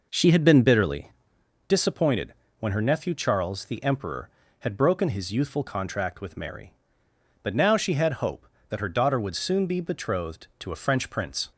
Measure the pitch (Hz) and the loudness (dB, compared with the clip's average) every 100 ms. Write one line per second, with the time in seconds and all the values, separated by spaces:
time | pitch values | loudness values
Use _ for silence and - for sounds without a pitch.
0 | _ - 185 170 156 147 120 113 85 71 | _ 2 6 6 8 8 8 4 4 -2
1 | - _ _ _ _ _ _ 190 - - | -8 _ _ _ _ _ _ 0 0 0
2 | 156 110 67 - _ _ 110 98 113 156 | 0 0 -4 -12 _ _ -4 0 0 -2
3 | - 156 - 101 90 98 - 107 139 135 | -2 -4 0 0 0 -6 -8 -4 -2 -2
4 | 85 65 - _ _ _ 120 101 143 180 | -4 -8 -10 _ _ _ -8 2 2 2
5 | 180 98 90 110 143 151 - 98 92 104 | 0 -2 -4 -2 -2 -4 -6 -6 -6 -4
6 | 92 - 95 - 78 53 - _ _ _ | -6 -6 -12 -10 -10 -10 -18 _ _ _
7 | _ _ _ _ 104 104 190 220 - 147 | _ _ _ _ -4 0 2 2 0 0
8 | 160 120 107 71 _ _ _ 104 101 87 | 0 0 -4 -6 _ _ _ -6 -2 0
9 | 135 131 101 85 - 190 185 180 170 165 | 0 0 -4 -6 -2 -2 0 -4 -6 -8
10 | - 92 82 82 - _ - 80 - 131 | -4 -4 -4 -10 -20 _ -10 -6 -2 -2
11 | - - 82 - - | -2 -6 -6 -8 -8